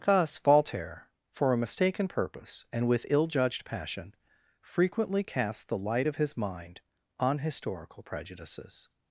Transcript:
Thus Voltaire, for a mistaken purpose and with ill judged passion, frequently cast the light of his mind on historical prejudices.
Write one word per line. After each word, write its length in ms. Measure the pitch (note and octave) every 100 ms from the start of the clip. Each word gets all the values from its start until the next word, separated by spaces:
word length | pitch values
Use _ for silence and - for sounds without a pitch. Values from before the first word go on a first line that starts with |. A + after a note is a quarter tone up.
Thus 360 | - G3 D#3+ -
Voltaire, 720 | - D3 D3 F#2+ E2+ E2+ - _ _
for 240 | - C3+
a 40 | A#2+
mistaken 500 | A#2 - F#3 F#3+ F#3+
purpose 580 | - F#2 - - - -
and 140 | A#2 A#2+
with 180 | A#2+ -
ill 160 | D3 D#3+
judged 400 | C#3+ B2+ - -
passion, 480 | G2+ D#2 - F#2+ _ _ _ _ _
frequently 600 | - - F#3 A3+ - G3
cast 460 | G3 C3+ G#2+ - -
the 80 | G2+
light 320 | G2+ A#2 C#3+
of 80 |
his 220 | D3 D3+ -
mind 420 | G2+ F2 F2 F2 _ _ _ -
on 200 | B2+ D3
historical 640 | D#3 - A#2+ F2+ E2 -
prejudices. 880 | - D#2+ D#2+ F#2 - - - - - _ _